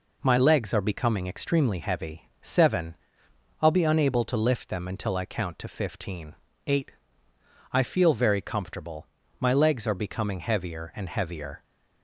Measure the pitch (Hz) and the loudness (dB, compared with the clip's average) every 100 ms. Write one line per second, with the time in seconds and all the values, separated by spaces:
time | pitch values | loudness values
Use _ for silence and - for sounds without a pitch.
0 | _ _ 135 123 135 156 110 110 101 - | _ _ 2 4 6 4 2 0 0 0
1 | 120 107 90 - - 165 135 92 107 90 | 0 0 -2 -6 0 2 2 0 -2 -4
2 | 80 78 _ _ - - 156 104 82 - | -4 -10 _ _ -2 4 4 2 -6 -12
3 | _ _ _ _ _ _ 156 165 160 160 | _ _ _ _ _ _ 2 4 2 2
4 | 143 123 117 113 113 123 - 92 90 95 | 2 2 0 0 0 -2 -4 -6 -6 -4
5 | 113 92 92 - 92 - - - 98 - | -2 -2 -4 -4 -4 -6 -12 -6 -6 -4
6 | - 90 78 - _ _ - 143 - _ | -10 -8 -12 -16 _ _ -2 -2 -2 _
7 | _ _ _ _ _ _ _ 127 127 180 | _ _ _ _ _ _ _ 0 0 4
8 | 175 113 117 101 - 107 95 - 80 78 | 4 4 2 2 -2 -6 -4 -8 -8 -10
9 | - _ _ _ 123 135 156 135 113 92 | -12 _ _ _ 2 4 4 2 -2 -2
10 | 104 - 104 92 - 107 87 80 80 - | -4 -2 -2 -2 -2 -2 -2 -8 -10 -8
11 | 95 - 85 82 71 73 _ _ _ _ | -4 -2 -4 -4 -8 -12 _ _ _ _